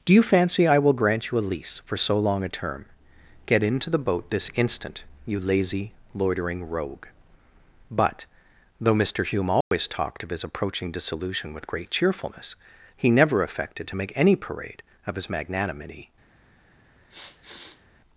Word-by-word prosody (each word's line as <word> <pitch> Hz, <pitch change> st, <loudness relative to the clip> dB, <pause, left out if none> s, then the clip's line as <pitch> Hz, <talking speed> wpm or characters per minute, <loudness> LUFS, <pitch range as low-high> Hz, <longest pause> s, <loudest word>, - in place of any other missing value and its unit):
Do 180 Hz, -, +7 dB
you 230 Hz, -, +10 dB
fancy 180 Hz, -4 st, +5 dB
I 145 Hz, -2 st, +7 dB
will 145 Hz, 0 st, +5 dB
grant 110 Hz, -2 st, +1 dB
you 120 Hz, -, -1 dB
a 110 Hz, -, 0 dB
lease 90 Hz, -7 st, -5 dB
for -, -, -5 dB
so 105 Hz, -, +2 dB
long 100 Hz, -2 st, +1 dB
a 95 Hz, -, -4 dB
term? 80 Hz, -6 st, -7 dB, 0.6 s
Get 105 Hz, -, +4 dB
into 125 Hz, +9 st, 0 dB
the 165 Hz, -, +2 dB
boat 90 Hz, -11 st, -3 dB
this -, -, 0 dB
instant, 120 Hz, -1 st, -1 dB, 0.2 s
you 100 Hz, -2 st, -3 dB
lazy, 95 Hz, +2 st, -1 dB, 0.2 s
loitering 90 Hz, -2 st, -2 dB
rogue.'" 80 Hz, -4 st, -7 dB, 0.8 s
But, -, -, 0 dB, 0.5 s
though 115 Hz, -1 st, +4 dB
Mister 105 Hz, -3 st, +2 dB
Hume 95 Hz, -4 st, -1 dB
always -, -, +2 dB
talked -, -, -5 dB
of -, -, -13 dB
his -, -, -4 dB
approaching 95 Hz, -3 st, -5 dB
dissolution 85 Hz, -1 st, -2 dB
with 75 Hz, -, -13 dB
great 85 Hz, +4 st, -7 dB
cheerfulness, 185 Hz, +2 st, -1 dB, 0.4 s
he 125 Hz, -, +3 dB
never 140 Hz, +5 st, +6 dB
affected -, -, -7 dB
to 95 Hz, -, -8 dB
make 95 Hz, +1 st, -5 dB
any 195 Hz, +1 st, +6 dB
parade -, -, -11 dB, 0.2 s
of -, -, -6 dB
his -, -, -1 dB
magnanimity. 95 Hz, -5 st, -6 dB
100 Hz, 155 wpm, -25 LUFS, 90-125 Hz, 0.8 s, you